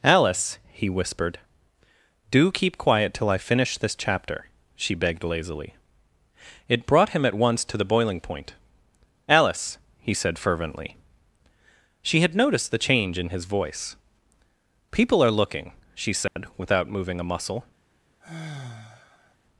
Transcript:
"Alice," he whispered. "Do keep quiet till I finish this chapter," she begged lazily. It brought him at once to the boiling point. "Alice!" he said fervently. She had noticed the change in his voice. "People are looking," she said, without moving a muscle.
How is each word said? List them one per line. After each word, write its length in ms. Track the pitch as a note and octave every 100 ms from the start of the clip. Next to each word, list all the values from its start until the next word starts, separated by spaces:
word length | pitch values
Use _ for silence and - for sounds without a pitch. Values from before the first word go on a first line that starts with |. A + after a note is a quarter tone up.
"Alice," 540 | C3+ F3+ A#2 G#2 - - _
he 180 | - G2+
whispered. 500 | F#2 F2+ - E2+ - _ _ _ _ _ _ _ _ _
"Do 200 | C3 F3
keep 280 | - F#3 -
quiet 340 | - A2 G2+
till 160 | - G#2+
I 80 | F#2+
finish 400 | - B2 B2 -
this 180 | A2
chapter," 540 | - - F#2+ - - - _ _
she 200 | - -
begged 280 | F2 F2 E2
lazily. 520 | E2+ E2 E2 D2 - _ _ _ _ _ _ _ - - -
It 200 | A#2+ -
brought 220 | D3 G#3+
him 140 | -
at 120 | B2+
once 280 | G2+ A#2+ A#2
to 120 | - G#2
the 80 |
boiling 340 | G2 A2+ A2+ F2
point. 360 | - D2 C#2 - _ _ _ _ _ _ -
"Alice!" 500 | D#3 B2 - - - _ _
he 160 | -
said 240 | G2 F2+ E2
fervently. 580 | G2+ E2 E2 - - - _ _ _ _ _ _ _ _ _ _
She 200 | - D#3+
had 120 | F3
noticed 380 | F3+ C#4 D3+ -
the 80 | A2+
change 400 | - C3 F#2+ F2+
in 100 | F2
his 160 | F2+
voice. 500 | F2+ G2+ D2+ - - - _ _ _ _ _ _ _ _ _
"People 340 | - B3 G#3
are 80 | A#2+
looking," 420 | G#2+ G2+ D2 F2+ - _
she 200 | - -
said, 320 | G2 - - - -
without 300 | F2+ F#2+ F2
moving 320 | G2+ F2+ F2
a 60 |
muscle. 400 | F2 F2 - G#2 - _ _ _ _ _ - E3 D#3+ C#3+ B2+ A2+ A2 A2 _ _ _ _ _